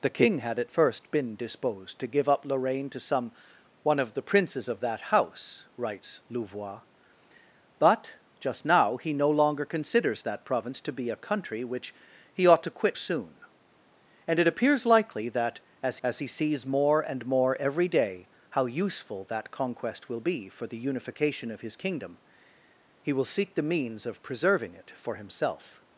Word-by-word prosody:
"The -, -, +2 dB
king 205 Hz, -10 st, +4 dB
had 115 Hz, -1 st, -4 dB
at 120 Hz, -, -3 dB
first 160 Hz, -, +2 dB
been 130 Hz, -8 st, -1 dB
disposed 105 Hz, -4 st, -5 dB
to 130 Hz, -, -4 dB
give 145 Hz, +2 st, +1 dB
up 140 Hz, -1 st, +4 dB
Lorraine 135 Hz, 0 st, -2 dB
to 130 Hz, -, -9 dB
some 120 Hz, -2 st, -1 dB, 0.5 s
one 150 Hz, -1 st, +4 dB
of 125 Hz, -6 st, -1 dB
the -, -, -4 dB
princes 180 Hz, -11 st, +2 dB
of 120 Hz, -4 st, -4 dB
that 115 Hz, -3 st, -4 dB
house," -, -, +1 dB
writes -, -, -6 dB
Louvois; 105 Hz, -3 st, -8 dB, 1.0 s
"but, -, -, +5 dB, 0.2 s
just -, -, -4 dB
now, -, -, +6 dB
he 155 Hz, +3 st, -3 dB
no 145 Hz, 0 st, +3 dB
longer 150 Hz, -1 st, +4 dB
considers 160 Hz, -, +1 dB
that -, -, -6 dB
province 125 Hz, 0 st, -2 dB
to -, -, -5 dB
be 120 Hz, -3 st, -4 dB
a -, -, -4 dB
country 180 Hz, -, -4 dB
which 125 Hz, 0 st, -6 dB, 0.4 s
he 185 Hz, -1 st, +4 dB
ought 165 Hz, -1 st, +9 dB
to -, -, -4 dB
quit -, -, 0 dB
soon, -, -, -3 dB, 0.9 s
and 165 Hz, 0 st, +2 dB
it 175 Hz, -, +6 dB
appears 245 Hz, -, +4 dB
likely 220 Hz, -, +5 dB
that, 120 Hz, -1 st, -2 dB, 0.2 s
as 130 Hz, -2 st, 0 dB
as 125 Hz, -1 st, 0 dB
he 145 Hz, -, -3 dB
sees 150 Hz, -1 st, 0 dB
more 145 Hz, +3 st, +4 dB
and 130 Hz, -5 st, -6 dB
more 130 Hz, +1 st, +3 dB
every 145 Hz, +6 st, +2 dB
day 95 Hz, -, 0 dB, 0.2 s
how 135 Hz, -2 st, +1 dB
useful 150 Hz, -, -3 dB
that 110 Hz, +2 st, -6 dB
conquest 120 Hz, -3 st, -5 dB
will 120 Hz, -2 st, -5 dB
be 140 Hz, -, -2 dB
for 115 Hz, -, -9 dB
the 115 Hz, -, -10 dB
unification 135 Hz, 0 st, -2 dB
of 105 Hz, -, -12 dB
his 110 Hz, -1 st, -7 dB
kingdom, 165 Hz, -, -6 dB, 0.8 s
he 145 Hz, -, -1 dB
will 135 Hz, -1 st, +1 dB
seek 200 Hz, +8 st, 0 dB
the 165 Hz, -, 0 dB
means 130 Hz, -, -2 dB
of -, -, -8 dB
preserving -, -, +1 dB
it -, -, -19 dB
for -, -, -6 dB
himself." -, -, -5 dB
135 Hz, 180 wpm, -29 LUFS, 115-150 Hz, 1.0 s, ought